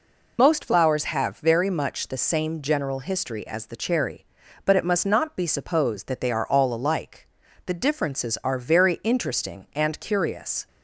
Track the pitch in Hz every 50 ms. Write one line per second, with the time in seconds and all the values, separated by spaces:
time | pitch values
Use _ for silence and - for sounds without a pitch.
0 | _ _ _ _ _ _ _ - 247 294 320 - - - - 175 165 160 151 151
1 | - - 160 147 127 104 98 - - 160 160 170 185 196 190 160 143 - - -
2 | - - 131 123 - - - 156 156 156 165 160 135 143 151 143 139 135 135 135
3 | 131 165 190 185 - - 117 107 - - - 113 - _ 120 - - - 175 160
4 | 131 95 80 - _ _ _ _ _ - - - _ - 190 185 - 175 180 175
5 | - 196 208 233 311 302 _ - 180 160 - - - - 180 160 147 123 107 101
6 | - - 131 - - 123 117 113 110 - 135 139 135 127 120 113 127 147 160 123
7 | - _ - - _ _ _ _ _ _ _ - _ - 180 170 220 277 302 -
8 | 202 147 135 - - 117 113 - - 127 135 127 123 123 160 175 185 185 170 -
9 | - 220 247 240 - 151 - - - 95 85 95 95 _ _ 147 151 156 151 -
10 | - - 214 202 180 127 92 85 80 - - - - _ _ _